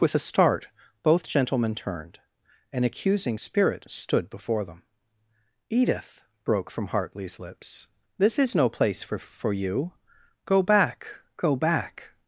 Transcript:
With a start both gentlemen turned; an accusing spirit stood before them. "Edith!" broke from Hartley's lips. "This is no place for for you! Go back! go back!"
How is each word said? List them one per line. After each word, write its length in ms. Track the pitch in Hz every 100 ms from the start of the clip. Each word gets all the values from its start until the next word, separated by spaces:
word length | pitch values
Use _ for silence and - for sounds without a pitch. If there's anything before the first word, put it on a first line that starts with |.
With 140 | 160
a 40 | 147
start 480 | - - 165 87 - _ - _
both 240 | 160 170 -
gentlemen 480 | 147 127 127 113
turned; 420 | 107 - 85 80 - _ _ _ _ _
an 100 | 131
accusing 540 | 123 - 196 196 131
spirit 500 | 110 - - 180 92 -
stood 420 | - - 131 90
before 340 | 101 - 110
them. 200 | 90 82 _ _ _ _ _ _ _ _ _
"Edith!" 540 | 233 226 90 - - _ _
broke 260 | - 104 -
from 160 | - 101
Hartley's 540 | 107 85 - 95 -
lips. 480 | 87 - - - - _ _ -
"This 220 | 202 262
is 160 | 269
no 140 | 180 123
place 340 | - 113 95
for 160 | - 107
for 340 | - - 113
you! 420 | 101 95 101 170 _ _ _ _ _
Go 180 | - 196
back! 420 | 185 208 143 - - - _
go 220 | - 156 131
back!" 540 | 156 156 - - - _